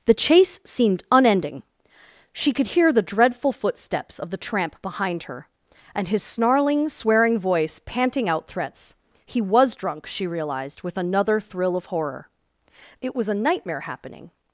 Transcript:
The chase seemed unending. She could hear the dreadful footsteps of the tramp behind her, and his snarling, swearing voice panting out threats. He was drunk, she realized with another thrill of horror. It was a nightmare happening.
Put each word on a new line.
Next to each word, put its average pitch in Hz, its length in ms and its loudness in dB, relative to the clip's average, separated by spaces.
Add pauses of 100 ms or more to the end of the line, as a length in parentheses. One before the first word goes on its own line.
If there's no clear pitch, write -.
The 233 80 6
chase - 500 4
seemed 202 460 0
unending. 196 500 4 (720)
She - 200 -2
could 247 140 0
hear 330 240 4
the 233 120 2
dreadful 247 480 2
footsteps - 680 -6
of 170 140 -8
the 185 60 -6
tramp 185 440 -6
behind 180 420 -6
her, 135 240 -14 (460)
and 190 140 -4
his 202 160 0
snarling, 285 640 2
swearing 226 480 2
voice 170 480 0
panting 247 420 -2
out 160 200 -2
threats. - 480 -8 (300)
He - 160 -4
was 220 340 4
drunk, 160 320 -8
she - 180 -6
realized 147 560 -6
with 180 160 -8
another 196 420 0
thrill 185 360 -2
of 180 120 -6
horror. 147 420 -6 (720)
It - 160 -8
was 220 140 -2
a 208 60 0
nightmare 202 460 -2
happening. 143 500 -14 (240)